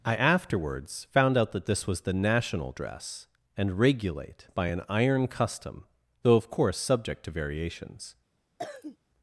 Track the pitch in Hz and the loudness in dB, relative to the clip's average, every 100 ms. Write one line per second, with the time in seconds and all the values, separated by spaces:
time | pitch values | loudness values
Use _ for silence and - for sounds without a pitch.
0 | 117 113 135 180 - 101 78 67 73 - | -2 2 4 2 0 -2 -2 -6 -8 -16
1 | - 135 131 127 110 98 - 101 - 90 | 0 4 4 4 2 -2 -2 -2 -2 -4
2 | - 92 101 117 - 90 67 - 52 55 | -2 0 2 2 0 -4 -6 -8 -10 -10
3 | - - - _ _ - 95 92 127 131 | -14 -16 -20 _ _ -4 -2 4 2 4
4 | 98 73 - - - - 87 87 - 196 | -4 -6 -10 -16 -8 -4 -2 -2 -2 2
5 | 135 190 127 - 117 - - - - _ | 2 2 0 -2 -4 -4 -12 -14 -20 _
6 | _ _ 123 113 - - 117 - - 123 | _ _ 6 6 4 0 0 0 0 0
7 | 110 73 - 80 73 76 85 - - - | 0 -8 -8 -4 -4 -4 -4 -6 -16 -16
8 | - _ _ _ _ _ 622 554 311 220 | -20 _ _ _ _ _ -12 -12 -16 -18
9 | _ _ | _ _